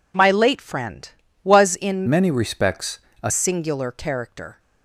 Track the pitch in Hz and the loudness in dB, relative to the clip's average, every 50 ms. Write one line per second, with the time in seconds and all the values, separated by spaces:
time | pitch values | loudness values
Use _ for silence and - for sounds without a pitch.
0 | _ _ - 190 190 196 190 202 220 254 277 - - - - 143 120 110 78 69 | _ _ 0 2 4 4 4 4 2 2 0 -2 -10 -10 -10 -8 -8 -8 -12 -14
1 | - - _ _ _ _ _ _ _ 185 202 202 202 190 180 - - 202 190 190 | -20 -20 _ _ _ _ _ _ _ 4 6 6 6 4 0 -6 -6 -6 -4 -2
2 | 190 151 143 175 190 180 143 123 107 - - _ 104 95 90 - - - - - | 0 0 2 2 2 2 0 0 -2 -4 -2 _ -2 -2 -2 -4 -12 -12 -12 -14
3 | _ _ _ _ - 110 - - - 196 180 175 151 156 147 135 131 123 - - | _ _ _ _ -6 -4 -4 -2 -2 -2 -4 -4 -4 -6 -6 -6 -6 -8 -8 -8
4 | - 165 139 123 117 _ _ - 87 - - _ _ _ _ _ | -6 -6 -6 -6 -6 _ _ -18 -16 -16 -18 _ _ _ _ _